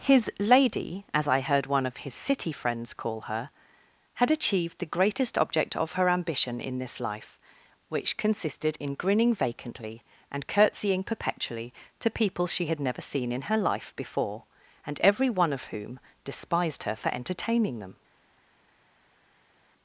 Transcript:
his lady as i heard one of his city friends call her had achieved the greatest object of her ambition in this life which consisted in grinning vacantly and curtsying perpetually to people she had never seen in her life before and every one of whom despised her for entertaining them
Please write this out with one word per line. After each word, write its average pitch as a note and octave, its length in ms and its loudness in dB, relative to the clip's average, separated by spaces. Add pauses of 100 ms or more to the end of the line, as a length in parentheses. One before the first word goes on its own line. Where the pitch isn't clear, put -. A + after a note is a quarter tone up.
his C4 360 6
lady G#3 720 2
as D3 140 2
i C3+ 140 4
heard C#3 260 2
one C#3 180 2
of B2+ 120 -4
his - 180 -6
city - 360 2
friends A#2 400 -4
call A2+ 300 -4
her A2+ 300 -4 (640)
had B3 160 2
achieved F3+ 480 0
the E3 180 -4
greatest A3 400 2
object - 380 0
of - 160 -2
her F3+ 180 2
ambition E3 500 0
in B2+ 200 -4
this B2+ 200 -4
life G#2+ 380 -6 (500)
which - 300 -2
consisted E3 600 0
in C#3 160 -4
grinning G#3+ 360 4
vacantly A#2 680 -4 (300)
and C#3+ 160 -6
curtsying G3 560 2
perpetually - 680 -6 (280)
to - 100 0
people F#3+ 380 0
she - 180 -2
had D3+ 140 -2
never C3+ 220 -2
seen B2 300 -2
in B2+ 120 -4
her G#3+ 140 0
life B2 380 -2
before A#2 500 -4 (420)
and D3 140 -6
every G#3 280 4
one F3+ 240 2
of C3+ 120 -6
whom G#2+ 340 -8 (240)
despised - 580 -2
her G#2+ 140 -2
for - 180 -4
entertaining F3+ 640 -2
them G2 200 -12 (1900)